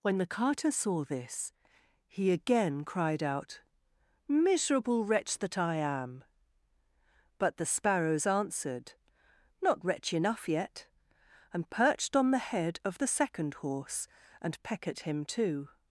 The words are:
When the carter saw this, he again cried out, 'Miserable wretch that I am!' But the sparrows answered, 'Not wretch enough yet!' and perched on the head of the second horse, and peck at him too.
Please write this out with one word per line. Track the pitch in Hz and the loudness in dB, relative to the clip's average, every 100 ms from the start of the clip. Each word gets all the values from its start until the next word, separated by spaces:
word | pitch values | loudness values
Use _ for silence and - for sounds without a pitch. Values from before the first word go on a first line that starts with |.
When | 202 190 | 2 0
the | |
carter | 180 - 254 285 311 | 0 0 0 2 0
saw | - 214 170 | 0 0 -2
this, | 143 135 120 - - _ _ _ _ _ _ | -2 -6 -6 -8 -10 _ _ _ _ _ _
he | - 196 | 0 2
again | 175 - 240 185 143 | 2 4 4 4 0
cried | 147 185 160 156 | -4 0 0 0
out, | 151 139 - - _ _ _ _ _ _ - | 0 -2 -6 -18 _ _ _ _ _ _ 0
'Miserable | 294 349 349 - 269 233 233 | 2 4 4 4 2 2 0
wretch | 208 214 - - | 2 0 0 -6
that | 185 196 | -4 -2
I | 170 | 0
am!' | 160 147 135 127 127 - _ _ _ _ _ _ _ _ _ _ _ | 0 0 -2 -6 -10 -18 _ _ _ _ _ _ _ _ _ _ _
But | 185 - | -2 0
the | |
sparrows | 160 - 208 190 160 156 | -2 0 2 2 2 2
answered, | 196 196 202 - 147 123 - - _ _ _ _ _ _ | 2 0 0 -4 -6 -8 -10 -20 _ _ _ _ _ _
'Not | 381 - | 0 2
wretch | 175 - - | 0 -2 -2
enough | 165 190 226 - | 0 2 0 -2
yet!' | 156 185 - - _ _ _ _ - _ | -2 -2 -10 -20 _ _ _ _ -20 _
and | 175 165 | -6 -4
perched | - 254 - - | 4 4 4 0
on | 277 262 | 2 4
the | 262 | 2
head | - 208 165 170 | 0 0 -2 -2
of | 196 180 | -6 -2
the | 269 | -2
second | - 294 - 151 | 0 0 0 -4
horse, | - 143 135 - - - - - - | -4 -6 -6 -6 -8 -8 -16 -20 -8
and | 165 - | -8 -6
peck | - 220 - | -8 -6 -6
at | 139 | -6
him | - 151 | -4 -4
too. | 147 - 208 143 143 _ _ | -4 -2 0 -2 -6 _ _